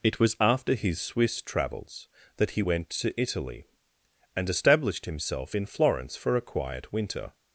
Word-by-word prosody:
It 110 - +2
was 115 -1 +5
after 125 +4 +4
his 95 -7 -2
Swiss 120 -1 +1
travels - - -5 0.3
that 105 - +2
he 105 - -1
went 85 -4 0
to - - -2
Italy, - - -3 0.7
and 95 0 -2
established 105 - +4
himself 75 0 -4
in 100 -1 -1
Florence 65 -9 +1
for - - 0
a 120 - +2
quiet 65 - -6
winter. 105 -1 -4
105 Hz, 160 wpm, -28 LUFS, 85-115 Hz, 0.7 s, was